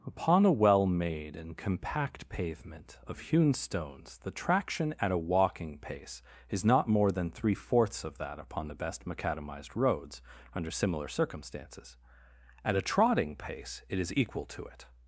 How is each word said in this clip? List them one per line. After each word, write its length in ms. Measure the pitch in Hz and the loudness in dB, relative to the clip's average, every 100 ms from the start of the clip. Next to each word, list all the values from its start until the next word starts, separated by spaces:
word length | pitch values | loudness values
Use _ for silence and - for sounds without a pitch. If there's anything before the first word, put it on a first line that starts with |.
Upon 420 | - - - 180 | -12 -4 4 6
a 60 | 202 | 6
well 360 | 123 104 101 98 | 6 8 8 6
made 480 | 87 85 80 76 | 2 0 -2 -6
and 200 | 80 82 | -10 -10
compact 720 | 80 104 90 - 156 139 - - | -6 -4 -2 -2 -4 -4 -6 -10
pavement 720 | - 87 78 82 80 - - | -4 -4 -6 -12 -16 -16 -18
of 140 | - - | -12 -12
hewn 340 | - 160 151 | 0 4 4
stones, 640 | 131 - 90 76 67 - - | 2 -2 -4 -4 -12 -18 -10
the 140 | 98 | -10
traction 640 | - - 185 - - 156 - | -6 0 0 0 -4 -4 -2
at 120 | 95 | 0
a 60 | 90 | 0
walking 600 | 82 92 92 - 80 73 | 2 4 2 0 -10 -10
pace 460 | - 71 - - - - - | -12 -12 -12 -16 -18 -20 -6
is 160 | 98 | 0
not 240 | 104 131 - | 4 4 4
more 220 | 107 101 | 4 4
than 180 | 90 87 | 2 -4
three 240 | - 110 | 0 0
fourths 500 | 95 - 120 110 - | 0 2 4 4 -2
of 140 | 80 - | -10 -8
that 220 | 73 73 | -8 -8
upon 280 | 71 - 78 | -8 -6 -6
the 60 | |
best 340 | 73 80 - | -6 -6 -6
macadamized 680 | - 80 95 78 73 71 73 | -8 -4 -2 -2 -6 -10 -8
roads 460 | 110 131 78 71 - - - - | 0 0 0 -4 -16 -18 -20 -10
under 180 | 95 80 | -6 -6
similar 380 | - 98 80 73 | -2 0 0 -4
circumstances; 880 | - 165 76 - 71 67 - - - - - - - - - | -2 -2 -4 -10 -12 -12 -18 -18 -20 -20 -20 -20 -20 -20 -6
at 140 | 123 95 | -2 0
a 40 | |
trotting 540 | - - 226 190 76 | 2 4 4 4 0
pace 480 | 73 - - - - - | -4 -10 -10 -10 -14 -6
it 100 | 95 | -2
is 160 | 87 | 0
equal 300 | 135 117 82 | 0 0 -4
to 200 | 71 - | -8 -12
it. 200 | - - - - | -12 -14 -20 -20